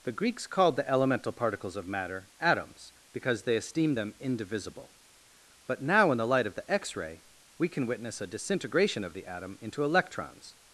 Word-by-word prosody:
The 125 Hz, -, -4 dB
Greeks 225 Hz, -, -2 dB
called 185 Hz, -4 st, +4 dB
the 140 Hz, -, -1 dB
elemental 130 Hz, -1 st, +3 dB
particles 105 Hz, -5 st, -3 dB
of 100 Hz, -3 st, -7 dB
matter 95 Hz, 0 st, -6 dB
"atoms" -, -, +1 dB, 0.2 s
because -, -, -2 dB
they 120 Hz, -, +2 dB
esteemed 150 Hz, +3 st, +1 dB
them 105 Hz, -1 st, -4 dB
"indivisible," 110 Hz, -6 st, -6 dB, 0.7 s
but 130 Hz, +1 st, -3 dB
now 195 Hz, +7 st, +7 dB
in 125 Hz, -, +2 dB
the 115 Hz, -, 0 dB
light 130 Hz, 0 st, +4 dB
of -, -, -10 dB
the -, -, -9 dB
X 200 Hz, 0 st, 0 dB
ray 80 Hz, 0 st, -8 dB, 0.3 s
we 170 Hz, +3 st, +2 dB
can 150 Hz, -7 st, -3 dB
witness 115 Hz, -2 st, -5 dB
a 100 Hz, -, -6 dB
disintegration 190 Hz, -, +1 dB
of 90 Hz, -, -8 dB
the 95 Hz, -, -11 dB
atom 95 Hz, +1 st, -10 dB
into 115 Hz, +6 st, -4 dB
electrons. 175 Hz, +6 st, 0 dB
120 Hz, 185 wpm, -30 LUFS, 100-150 Hz, 0.7 s, now